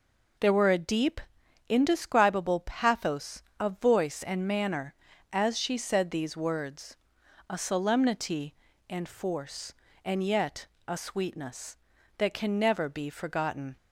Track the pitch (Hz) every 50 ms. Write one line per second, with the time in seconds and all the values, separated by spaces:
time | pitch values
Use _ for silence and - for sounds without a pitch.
0 | _ _ _ _ _ _ _ _ - 202 196 202 202 196 185 175 165 - 214 220
1 | 254 311 - - - _ _ _ _ _ _ _ _ _ 220 247 277 302 339 320
2 | - _ - 240 208 202 190 196 175 180 180 175 _ - - - 240 233 233 -
3 | - 170 143 143 - - - - _ _ _ _ 214 208 190 _ - 247 233 202
4 | 160 147 - - - - 185 185 185 196 202 208 208 196 175 147 135 143 _ _
5 | _ _ - _ _ _ - 190 208 226 226 - - - 254 233 - - 233 190
6 | 185 170 170 160 156 156 - 160 160 165 165 156 147 139 139 - - - - _
7 | _ _ _ _ _ _ - - - - 190 175 - - 196 180 190 214 226 254
8 | 262 254 214 - - - 170 151 143 151 _ _ _ _ _ _ _ - 185 180
9 | 175 - - - - 190 170 147 139 - - - - - - _ _ _ _ _
10 | _ - 190 190 190 190 208 214 175 147 - - - _ _ _ _ - 175 170
11 | - - - 196 190 170 - 147 143 123 - - - - - _ _ _ _ _
12 | _ _ _ - 208 202 - - 220 208 202 202 220 226 214 185 160 143 143 156
13 | 147 143 - - - 160 - 160 156 156 - 139 139 135 131 _ _ _